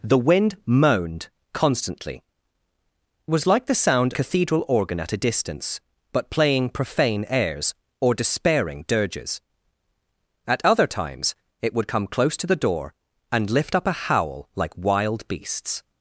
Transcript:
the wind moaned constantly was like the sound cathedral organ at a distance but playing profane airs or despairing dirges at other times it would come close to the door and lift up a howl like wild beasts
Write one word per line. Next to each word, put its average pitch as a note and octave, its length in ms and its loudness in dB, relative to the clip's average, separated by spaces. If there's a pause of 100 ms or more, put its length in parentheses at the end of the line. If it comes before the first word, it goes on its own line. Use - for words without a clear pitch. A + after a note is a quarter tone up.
the B2 140 4
wind F#3 480 4
moaned A#2 640 2 (240)
constantly F#2+ 680 -2 (1080)
was D#3+ 160 0
like G#3+ 200 4
the C4+ 80 0
sound B2+ 400 2
cathedral D#3+ 560 0
organ G2 320 2
at E2 140 -4
a G2+ 40 -4
distance - 640 -4 (320)
but B2+ 160 -2
playing C#3 400 2
profane A#2 640 0
airs E2+ 440 -2 (240)
or B2 160 2
despairing A2 760 -2
dirges G#2 520 -2 (1040)
at B2 180 -2
other G3+ 220 4
times C#2+ 480 -6 (280)
it A#2 100 -2
would A2+ 160 -2
come G2+ 180 -2
close C3+ 300 0
to - 100 -6
the F3 140 0
door E2 320 -2 (400)
and G#2+ 180 0
lift C3+ 240 0
up - 120 0
a - 240 -4
howl D#2 440 -2
like E2+ 220 -4
wild G2+ 520 0
beasts - 540 -8 (180)